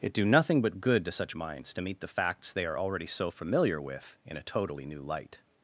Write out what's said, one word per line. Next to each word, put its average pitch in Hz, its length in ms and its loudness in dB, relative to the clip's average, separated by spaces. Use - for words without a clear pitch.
It 101 120 -2
do 104 120 4
nothing 147 380 8
but 95 180 0
good 117 240 4
to 98 60 -4
such - 260 -4
minds 78 380 -8
to 92 80 -4
meet 95 180 -6
the 82 80 -8
facts - 460 -2
they 90 120 0
are 78 120 -2
already 92 280 -2
so 87 240 -2
familiar 90 520 0
with 67 440 -10
in 78 120 -8
a 73 40 -8
totally 73 440 -4
new 73 160 -8
light. 71 400 -8